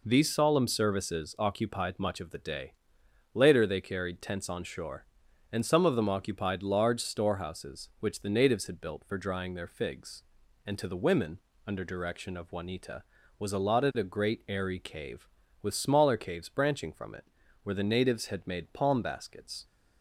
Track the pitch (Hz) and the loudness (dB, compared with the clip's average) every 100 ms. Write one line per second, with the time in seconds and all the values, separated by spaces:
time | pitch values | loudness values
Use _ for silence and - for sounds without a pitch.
0 | 107 127 156 - 151 147 120 - 107 98 | 6 4 4 4 4 6 4 2 2 2
1 | - 82 78 - 104 - 110 98 90 - | -2 -4 -6 -2 -2 0 -4 -2 -4 -2
2 | 95 - 85 - - 71 65 _ _ _ | -4 -4 -10 -10 -6 -6 -8 _ _ _
3 | _ _ _ 107 143 131 104 95 - 95 | _ _ _ 6 8 8 6 2 -2 -4
4 | 90 87 - 98 - 87 87 - 80 67 | -4 -6 -6 -6 -4 -6 -6 -8 -8 -10
5 | - _ _ _ _ 113 117 165 180 120 | -16 _ _ _ _ -4 2 4 4 4
6 | 104 98 101 95 95 95 98 98 113 120 | 2 0 -4 -4 -2 -2 2 4 4 2
7 | - - 104 98 78 78 71 - - _ | -4 0 0 0 -4 -8 -12 -14 -18 _
8 | 107 - 101 107 139 107 - 82 80 76 | -4 -4 -2 4 4 4 -2 -8 -8 -10
9 | - 98 98 92 92 87 85 - 98 65 | -6 -6 -4 -4 -4 -6 -10 -4 -4 -4
10 | - - _ - - _ - 101 95 90 | -14 -18 _ -20 -20 _ -8 -6 -4 0
11 | 139 185 80 85 _ _ - 98 87 92 | 2 2 0 -8 _ _ -8 -6 -6 -6
12 | 87 87 - 90 82 87 87 92 - - | -6 -6 -10 -10 -8 -10 -8 -10 -10 -14
13 | - _ _ _ 101 98 98 117 139 120 | -16 _ _ _ -4 0 4 4 4 0
14 | 95 104 104 117 - 98 95 92 - 80 | -4 0 0 0 -4 -4 -2 -4 -8 -10
15 | 71 58 - _ _ _ 104 - - 143 | -10 -12 -18 _ _ _ -6 -2 2 6
16 | 151 113 - 85 - - 143 143 80 - | 6 4 -4 -10 -6 0 0 0 -6 -10
17 | 55 53 _ _ _ _ 101 98 101 117 | -12 -14 _ _ _ _ -4 0 2 4
18 | 127 113 - 95 - 90 80 - 143 131 | 4 2 -4 -8 -4 -6 -8 0 2 2
19 | 90 65 - - - - - _ _ _ | 0 -6 -10 -18 -14 -14 -14 _ _ _